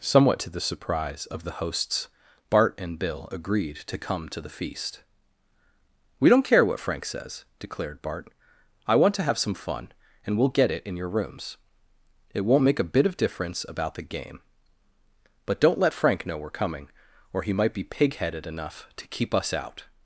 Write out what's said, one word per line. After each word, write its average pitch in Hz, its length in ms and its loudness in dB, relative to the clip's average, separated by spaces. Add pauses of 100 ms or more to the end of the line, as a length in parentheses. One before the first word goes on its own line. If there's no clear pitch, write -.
Somewhat 139 360 6
to - 100 -8
the 87 100 -8
surprise 78 680 -4
of 80 160 -8
the 85 160 -8
hosts - 480 -4 (420)
Bart 107 300 4
and 85 180 -6
Bill 82 340 -4
agreed 85 440 -2 (100)
to - 140 -8
come 85 300 -6
to - 120 -10
the 76 80 -12
feast. - 540 -10 (1160)
"We 135 80 6
don't 262 220 8
care 185 160 8
what 92 140 -2
Frank - 260 -4
says," - 400 -10 (140)
declared 76 420 -8
Bart. 78 320 -8 (540)
"I 107 80 4
want 175 200 6
to 196 80 -2
have 147 140 0
some - 160 -2
fun, 62 380 -6 (340)
and 104 140 0
we'll 131 180 2
get 120 140 4
it 78 160 -4
in 90 100 -6
your 90 120 -4
rooms. 85 480 -6 (760)
It 101 120 -2
won't 127 180 6
make - 160 4
a 82 160 -2
bit 139 100 6
of 185 100 0
difference - 540 -2
about 78 240 -4
the - 80 -8
game. 80 400 -10 (1040)
But - 160 0
don't 160 180 4
let 160 140 4
Frank 110 320 2
know 82 140 -4
we're 76 100 -8
coming, 78 400 -6 (420)
or 92 120 -4
he 104 100 -2
might 107 220 2
be 98 80 -4
pig - 320 0
headed 80 320 -6
enough 80 480 -10
to - 120 -14
keep - 280 -2
us - 180 0
out." - 320 -8 (200)